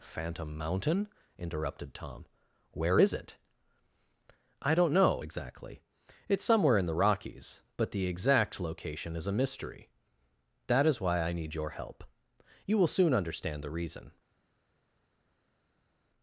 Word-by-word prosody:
"Phantom 80 -1 -7
Mountain?" 100 - -1 0.3
interrupted 85 -4 -6
Tom. - - -11 0.5
"Where - - +2
is - - +7
it?" - - -7 1.3
"I 140 - +3
don't 175 -2 +4
know, 190 +2 +4
exactly - - -10 0.5
it's 195 -1 +2
somewhere 160 - +5
in 95 - 0
the 80 -1 -2
Rockies, 100 +2 0
but - - -1
the 95 -2 -1
exact 100 +6 +2
location 80 -1 -6
is 85 +3 -4
a 100 - -1
mystery. 135 +1 -2 0.8
That 125 +3 +4
is 150 -7 +3
why 90 -2 +1
I 85 +1 -1
need 80 -2 -5
your 75 -1 -4
help. 70 - -11 0.6
You 215 - +2
will 180 -6 +4
soon 175 -7 +4
understand 80 -7 -2
the 75 - -7
reason. 85 +1 -6
90 Hz, 135 wpm, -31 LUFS, -, 1.3 s, is